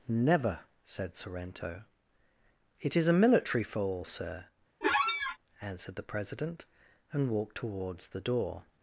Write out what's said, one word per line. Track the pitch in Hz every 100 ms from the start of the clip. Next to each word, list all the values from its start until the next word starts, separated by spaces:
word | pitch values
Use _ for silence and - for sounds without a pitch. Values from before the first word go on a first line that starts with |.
| -
"Never!" | 113 127 170 117 85 - _
said | - - 92
Sorrento. | - 101 90 90 92 87 87 110 _ _ _ _ _ _ _ _ _
"It | 143 175
is | 160
a |
military | 175 233 226 - 123
fall, | 104 110 98 90
Sir," | 87 - 85 85 - _ _ _ - 906 1077 1077 1077 - _ _
answered | 104 92 - 92
the | -
President, | 107 101 123 156 170 - _ - _ _
and | 147 135
walked | 107 107 -
towards | 117 98 92 87 -
the | -
door. | 95 123 92 85 - _